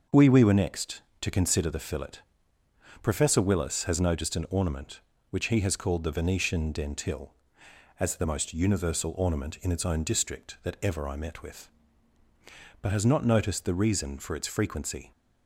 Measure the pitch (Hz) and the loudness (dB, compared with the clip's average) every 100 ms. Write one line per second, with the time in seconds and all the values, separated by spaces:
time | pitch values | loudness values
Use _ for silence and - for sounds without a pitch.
0 | _ 143 143 131 107 101 87 - - - | _ 8 10 10 8 6 2 -4 -10 -12
1 | _ _ 104 98 90 - 82 73 - 76 | _ _ -4 0 2 2 0 -4 -6 -8
2 | 69 - _ _ _ _ _ _ - - | -8 -16 _ _ _ _ _ _ -20 -6
3 | - - 147 - 95 92 65 - - 82 | -4 2 4 4 4 2 0 -4 -2 0
4 | 90 82 85 87 80 95 90 69 73 - | 2 0 -4 -6 -2 -2 0 -4 -10 -18
5 | _ _ _ 95 - 113 92 - 98 85 | _ _ _ -6 0 0 0 -2 -2 -2
6 | 82 78 85 92 - 87 78 76 71 73 | -2 -2 0 0 -2 -2 -2 -4 -6 -6
7 | - 71 73 _ _ _ - - _ _ | -6 -8 -12 _ _ _ -20 -20 _ _
8 | 90 - 85 76 - 80 92 95 85 80 | -4 -2 -2 -2 -4 0 0 2 0 -2
9 | 82 85 92 76 71 - 92 85 92 80 | -4 0 0 0 -4 -6 -4 -2 -2 -2
10 | 78 - - 67 - - 85 - 101 78 | -2 -2 -4 -8 -14 -10 -10 -4 -4 -4
11 | 69 71 82 - - - - _ _ _ | -6 -6 -8 -10 -18 -18 -20 _ _ _
12 | _ _ _ _ - - - - 101 104 | _ _ _ _ -20 -20 -20 -8 -4 2
13 | 110 147 117 113 101 - - 90 110 98 | 2 2 4 2 2 -4 -4 0 0 0
14 | 71 69 - 76 - - 104 78 71 69 | -4 -10 -8 -8 -6 -4 -4 -4 -8 -10
15 | - _ _ _ | -16 _ _ _